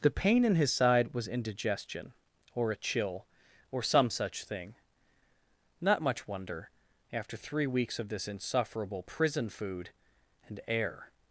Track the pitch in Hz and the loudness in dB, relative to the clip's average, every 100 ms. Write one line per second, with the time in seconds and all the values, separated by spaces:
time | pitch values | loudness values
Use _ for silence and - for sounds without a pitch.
0 | 147 - 190 240 240 170 143 - 123 123 | 2 2 4 4 6 4 4 4 6 6
1 | 120 123 107 123 110 104 113 98 - - | 4 -2 -2 -2 -4 -2 -2 -2 -6 -10
2 | - - _ _ _ 123 113 104 - 120 | -12 -18 _ _ _ -2 -2 -2 -2 -2
3 | 101 92 - _ _ - _ 131 - 147 | -2 -4 -12 _ _ -20 _ -6 4 6
4 | 123 - 104 - - 101 90 - _ _ | 6 0 -4 -4 -8 -8 -8 -16 _ _
5 | _ _ _ _ _ _ _ _ 180 208 | _ _ _ _ _ _ _ _ 2 2
6 | 151 120 - 98 92 82 - _ _ _ | 2 -2 -6 -8 -6 -8 -10 _ _ _
7 | _ 117 - 110 - 151 143 127 120 - | _ -6 -6 -10 -4 -2 2 2 0 -2
8 | 107 104 - 101 - 131 113 113 98 98 | -4 -4 -4 -6 -2 0 0 -4 -4 -6
9 | - - 156 147 113 - 101 92 - _ | -10 0 0 0 -4 -4 -6 -4 -8 _
10 | _ _ _ _ - 104 - 113 104 - | _ _ _ _ -14 -12 -2 -2 -2 -4
11 | - _ _ | -20 _ _